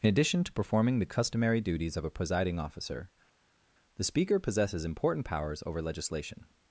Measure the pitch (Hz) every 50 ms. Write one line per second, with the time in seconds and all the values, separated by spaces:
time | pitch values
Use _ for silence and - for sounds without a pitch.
0 | - 107 98 110 151 - - 175 180 - - - 101 - - 110 113 123 131 120
1 | 92 - - - 120 - - 117 117 113 113 117 107 98 82 78 82 82 - 90
2 | 76 78 _ - 95 78 90 87 92 92 87 85 76 73 - - - - 69 -
3 | - - _ _ _ _ _ _ _ _ _ _ _ _ _ _ _ _ _ -
4 | 95 - - 147 185 - 104 95 - 123 98 104 104 98 - 85 78 82 78 -
5 | - 160 165 156 131 - 85 76 76 76 76 - - 82 80 82 80 80 78 85
6 | - - 82 78 73 - - - - _ _ _ _ _